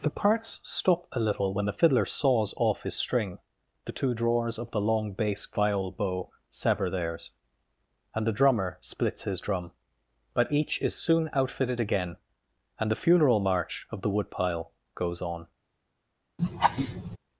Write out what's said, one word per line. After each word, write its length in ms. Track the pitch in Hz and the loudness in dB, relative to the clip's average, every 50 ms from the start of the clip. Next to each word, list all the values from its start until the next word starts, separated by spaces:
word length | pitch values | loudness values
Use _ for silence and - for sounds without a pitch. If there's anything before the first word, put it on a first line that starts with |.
| - | -2
The 60 | 151 | -4
parts 500 | - - - 202 220 220 - - - - - | -4 0 2 2 2 2 0 -4 -4 -4 -2
stop 440 | - - - - - 175 - - _ | -2 -2 2 4 2 2 2 0 _
a 80 | - 123 | -2 0
little 340 | 113 110 101 - 98 95 95 | 0 0 0 0 -2 0 0
when 120 | 104 101 | 0 0
the 80 | 101 98 | -2 2
fiddler 320 | - 170 160 139 120 101 | 4 4 4 4 4 2
saws 500 | - - - - 135 127 113 107 90 - | 2 0 0 2 2 2 2 0 0 0
off 280 | - 113 110 101 - | 0 0 0 0 0
his 120 | - 98 - | -2 -4 -2
string, 440 | - - - - 120 107 95 90 - _ _ _ _ _ _ _ _ _ | -2 -2 0 0 0 0 -2 -8 -12 _ _ _ _ _ _ _ _ _
the 80 | - | -10
two 220 | - - 139 127 120 | -4 -2 0 0 0
drawers 420 | 110 117 117 120 120 117 117 110 | 2 2 2 2 2 0 -2 -2
of 140 | - 120 - | -4 -6 -2
the 100 | - 107 | -2 0
long 320 | 101 110 113 110 107 104 | 2 2 2 2 0 -2
bass 360 | 95 - 107 107 101 - - - | -2 0 0 0 0 0 -4 -4
viol 380 | - 110 104 104 101 101 95 92 | 0 0 2 2 2 0 -2 -4
bow 400 | - - 104 95 92 92 87 _ _ _ _ _ | -2 -2 -2 -2 0 -2 -4 _ _ _ _ _
sever 400 | - - - 123 104 - 98 90 | -6 0 2 2 2 2 0 -2
theirs, 440 | 92 92 85 82 82 82 - - _ _ _ _ _ _ _ _ _ _ _ _ _ _ _ _ - | -2 -2 -2 -2 -4 -6 -8 -12 _ _ _ _ _ _ _ _ _ _ _ _ _ _ _ _ -4
and 100 | 113 107 | -2 0
the 80 | 113 | 0
drummer 460 | 107 113 139 139 123 107 95 90 - - | 2 4 4 4 4 2 -2 -4 -6 -6
splits 440 | - - - - 123 107 - - - | -8 -8 -2 0 0 0 0 -2 -4
his 160 | 107 95 92 | -2 -4 -4
drum, 320 | - - 98 90 87 85 _ _ _ _ _ _ _ _ _ _ _ _ _ | -2 -2 -2 -2 -4 -6 _ _ _ _ _ _ _ _ _ _ _ _ _
but 180 | 135 120 - | 0 0 2
each 280 | 147 147 151 - - - | 0 -2 0 -2 -4 -2
is 120 | - 120 - | 0 0 0
soon 340 | - - - 165 165 160 156 | 0 2 2 2 2 0 -2
outfitted 480 | - 135 131 127 - - 135 120 127 113 | -2 -2 -2 -2 -2 -4 -2 -2 0 -2
again, 360 | 117 104 101 95 90 87 87 - _ _ _ _ _ _ _ _ _ _ _ - | 0 0 0 0 0 -4 -8 -12 _ _ _ _ _ _ _ _ _ _ _ -4
and 140 | 113 110 | 0 0
the 100 | 110 - | 0 0
funeral 380 | - 165 175 175 156 135 117 104 | 4 4 6 6 6 4 4 4
march 480 | 98 95 92 90 82 - - - - _ | 4 2 2 2 0 -2 -8 -12 -8 _
of 120 | - 98 | -8 -2
the 80 | - 110 | -2 0
woodpile 600 | 98 104 98 - - - 92 90 85 82 82 - _ _ _ _ _ | 0 0 -2 -2 -2 0 0 0 0 -2 -6 -8 _ _ _ _ _
goes 260 | - 90 87 87 85 | -4 -2 -2 -2 -4
on. 280 | 92 85 85 82 82 _ _ _ _ _ _ _ _ _ _ _ _ _ _ _ _ _ _ - 175 - - - - - - - 135 117 180 180 - - - - _ _ _ | -4 -4 -6 -8 -10 _ _ _ _ _ _ _ _ _ _ _ _ _ _ _ _ _ _ -4 -4 -4 -2 0 0 0 2 0 -4 -4 -4 -10 -10 -10 -12 -14 _ _ _